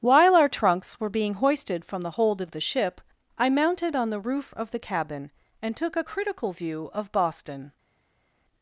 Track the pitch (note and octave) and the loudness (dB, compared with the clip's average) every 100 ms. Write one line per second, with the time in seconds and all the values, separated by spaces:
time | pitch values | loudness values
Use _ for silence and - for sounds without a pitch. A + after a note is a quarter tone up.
0 | A#3+ C#4 F4+ F4+ C#4+ - G3+ F3 - - | 6 8 8 6 4 4 2 2 -4 -8
1 | G#3+ G#3+ G#3 G3 C4+ C#4+ - E3+ - F#3+ | -2 0 -2 2 0 0 -2 -6 -4 -6
2 | F3 D#3+ A3 G3 F3 D3+ - C4+ F#3+ - | -6 0 2 2 -6 -6 -4 -2 -2 -4
3 | _ _ _ - B3+ C4+ D#4+ F4+ E4+ C#4+ | _ _ _ -2 0 2 2 0 -2 0
4 | A3+ G#3 G#3 C#4 - - A3 A#3 - F3+ | -2 -2 -4 -4 -6 -10 -8 -8 -4 -4
5 | D#3 C#3+ C#3+ _ _ _ A3+ A3 E4 E4 | -4 -8 -10 _ _ _ -8 -4 -4 -4
6 | D#4+ - G#4 F#4+ G#3 F3 E3 D#3 D#3 G3+ | -6 -4 -4 -4 -6 -4 -6 -6 -6 -8
7 | G3+ G#3 E3+ - - C#3 C#3 _ _ _ | -2 0 0 -2 -12 -12 -14 _ _ _
8 | _ _ _ _ _ _ | _ _ _ _ _ _